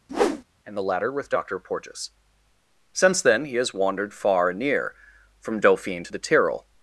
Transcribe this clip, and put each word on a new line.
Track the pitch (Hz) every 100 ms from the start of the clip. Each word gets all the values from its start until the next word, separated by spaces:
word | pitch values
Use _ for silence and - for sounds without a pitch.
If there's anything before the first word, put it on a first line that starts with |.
| _ 285 294 277 _ _
and | - 104
the |
latter | 95 90 110
with | 139 -
Doctor | - - 92
Porges. | - 90 - - - _ _ _ _ _ _ _ _
Since | - 190 185
then | 135 110 147
he | 120
has | 127
wandered | 95 95 95 104
far | - 104 92 90
and | 92
near, | 139 107 57 - - _ _ _
from | - 110
Dauphine | 101 95 - 87
to | 85
the | 101
Tyrol. | - 151 87 57 _ _